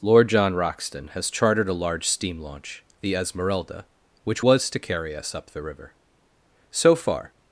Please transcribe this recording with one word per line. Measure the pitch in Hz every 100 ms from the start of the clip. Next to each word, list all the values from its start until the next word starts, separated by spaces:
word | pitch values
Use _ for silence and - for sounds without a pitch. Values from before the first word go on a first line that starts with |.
Lord | 101 117 117
John | 110 98
Roxton | 87 85 - - 73 76
has | 92 -
chartered | - 113 110 98
a |
large | 87 87 82 -
steam | - 95 80
launch, | 76 73 - - _ _
the | 98
Esmeralda, | 92 92 90 92 95 82 - - _ _ _
which | - 110
was | 123 131 -
to | -
carry | - 85 80 73
us | -
up | 80 -
the | 78
river. | 76 71 65 _ _ _ _ _ _ _ _
So | - 165
far | 165 - 90 - _ _